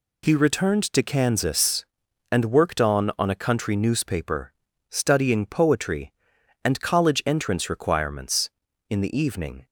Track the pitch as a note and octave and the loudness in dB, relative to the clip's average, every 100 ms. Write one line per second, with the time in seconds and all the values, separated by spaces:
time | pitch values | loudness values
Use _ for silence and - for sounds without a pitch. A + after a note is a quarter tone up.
0 | _ _ - D3+ D3 - F#3+ G#3 - - | _ _ 0 2 2 2 0 0 0 -2
1 | - C#3 B2 A2 E2+ D2 - - - _ | 0 0 0 0 -2 0 -2 -2 -10 _
2 | _ _ _ A#2+ A2+ C3 E3+ - A2+ G#2 | _ _ _ 0 4 4 2 2 2 4
3 | G#2 - G2 G2 - A#2+ - G2+ A2+ A#2 | 0 -2 -2 -2 -2 -2 -2 0 0 0
4 | - E2+ - D2+ C2+ _ _ _ _ - | -2 -6 -4 -6 -6 _ _ _ _ -4
5 | - C#3 C3+ A2 G2+ - D#3+ B2+ - D2+ | 2 2 2 0 -2 0 2 2 0 -6
6 | C2+ _ _ _ _ _ B2 C3+ - F3 | -8 _ _ _ _ _ -4 -2 0 2
7 | E3 C#3 - D#3 - F2+ - E2 - D#2+ | 4 2 -2 -2 -2 -4 -4 -4 -2 0
8 | D2+ C#2+ C2 - - _ _ _ _ G2+ | -2 -8 -4 -4 -4 _ _ _ _ -4
9 | G2 C3+ D3+ F#2+ D2 C2 - | -2 -2 -4 -4 -10 -10 -18